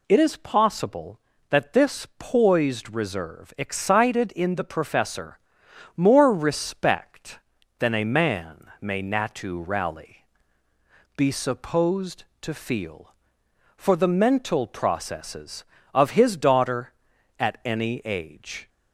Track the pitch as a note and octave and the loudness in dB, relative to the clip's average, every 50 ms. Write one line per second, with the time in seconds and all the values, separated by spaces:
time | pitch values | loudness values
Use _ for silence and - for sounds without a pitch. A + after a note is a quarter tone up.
0 | _ _ G3 C4 D#4+ D4+ - - _ - - G#3 A3 G#3 - - - G#2 - F2 | _ _ 4 4 4 2 0 -8 _ 0 2 2 2 2 0 -4 -8 -8 -8 -12
1 | D#2 F2 G#2 _ _ _ _ _ _ _ - C#3+ - _ - A#3+ C#4+ C4 - - | -12 -14 -18 _ _ _ _ _ _ _ 0 0 0 _ 2 2 2 2 0 -10
2 | - _ _ _ - - - A#3+ A#3 G3 F#3 E3 D3+ C#3 B2+ A2+ - - G#2 A2+ | -14 _ _ _ -10 -2 2 4 4 6 4 4 2 0 -2 -6 -12 -8 -6 -6
3 | A2 F#2+ F#2+ G2 F2 D#2+ - F2 F#2 - - - C#3 - - - - - F#3+ G#3+ | -6 -4 -4 -6 -6 -8 -12 -20 -20 -18 -10 -10 -10 -8 -8 -8 2 4 4 4
4 | A#3+ B3 A3+ A#3+ A#3 F#3+ - E3 F3+ F3+ F#3 D#3+ F3 _ - E3 D3 - - C3 | 4 2 2 -2 -2 -2 -2 -4 -2 -2 -2 -4 -6 _ -4 -6 -4 -2 -2 -2
5 | G#2+ - - - E2 D#2+ - _ _ _ _ _ _ _ - - - - _ - | -2 -2 -6 -12 -12 -12 -16 _ _ _ _ _ _ _ -20 -20 -20 -16 _ 2
6 | E3+ G3+ B3+ C#4+ D4 C4 G#3+ E3 D3+ D3+ C#3 - - - - _ - D3 G2+ E2+ | 4 6 8 8 8 6 4 2 0 -2 -2 -2 -8 -10 -8 _ 0 0 0 0
7 | - _ _ - _ - - - _ _ _ _ _ _ _ _ B2 A#2 A2+ A2 | -4 _ _ -20 _ -20 -20 -20 _ _ _ _ _ _ _ _ -2 -2 0 0
8 | G#2+ A2 B2 D#3 E3+ D#3 A2 F2+ E2 D#2+ D#2 - - - - _ - G2+ G2 G2 | -2 0 0 0 0 0 -2 -4 -8 -14 -20 -20 -20 -20 -20 _ -8 -6 -6 -6
9 | G2 G2 G#2 G#2+ G#2+ G#2+ _ - - G2 F2 F2 E2 E2+ G2+ G2+ F#2 E2+ D#2+ D#2+ | -4 -4 -2 -4 -4 -4 _ -10 -8 -8 -8 -8 -6 -4 -4 -2 -2 -4 -6 -10
10 | D2 - - _ _ _ _ _ _ _ _ _ _ _ _ _ _ _ _ _ | -18 -20 -20 _ _ _ _ _ _ _ _ _ _ _ _ _ _ _ _ _
11 | _ _ _ - C#3+ C#3 C3 - - C3+ B2 - - - - E3+ E3+ E3+ F#3 G3 | _ _ _ -2 -2 -2 -2 -4 -4 -6 -6 -6 -8 -2 0 2 2 2 0 -2
12 | F#3+ F3+ - - - _ _ _ - - D3+ - - - C3 G#2+ F2 D#2+ D#2 E2 | -6 -10 -12 -16 -20 _ _ _ -12 -12 -12 -12 -8 -6 -6 -6 -6 -10 -14 -18
13 | - _ _ _ _ _ _ _ _ _ _ _ _ _ _ _ - - F#3 D#3+ | -20 _ _ _ _ _ _ _ _ _ _ _ _ _ _ _ 0 0 2 2
14 | F#3 F3+ F3+ F#3 G#3+ B3 C4+ B3+ - - F3+ C#3+ A#2+ - - - - G2+ F2 D#2+ | 2 2 2 2 4 2 2 0 -2 -2 -2 -2 -2 -4 -6 -2 -2 -2 -2 -2
15 | - - F2+ D#2 - - - D#2 D2+ - - - - _ _ _ _ _ - C3 | -6 -10 -12 -12 -12 -14 -14 -14 -14 -14 -18 -18 -18 _ _ _ _ _ 2 2
16 | C#3+ C3 - F3+ B3 B3+ G3 D3 D3+ C#3 C3 B2+ B2+ B2 B2 A#2+ A#2+ - _ _ | 2 4 4 4 4 4 2 0 2 4 4 4 2 0 -4 -8 -8 -14 _ _
17 | _ _ _ _ _ _ _ _ A#2+ A2 - _ _ B2 A2+ A2+ A2+ A2+ A#2+ - | _ _ _ _ _ _ _ _ -2 -2 -2 _ _ -4 -4 -2 -2 -4 -4 -6
18 | - G#2+ G#2 F2+ D#2+ D#2+ D2+ - - - - - - _ _ _ _ _ | -6 -6 -6 -6 -6 -10 -18 -20 -18 -16 -16 -16 -16 _ _ _ _ _